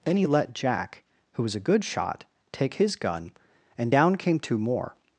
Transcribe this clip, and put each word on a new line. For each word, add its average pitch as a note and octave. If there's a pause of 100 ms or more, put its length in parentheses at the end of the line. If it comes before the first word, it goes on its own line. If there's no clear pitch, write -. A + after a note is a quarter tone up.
Then E3+
he G3
let D3
Jack, A2 (300)
who A#2+
was G#2+
a G#2
good F3
shot, - (260)
take -
his G#3
gun, E2+ (460)
and A#2+
down D#3
came E3+
two A#2
more. A2 (220)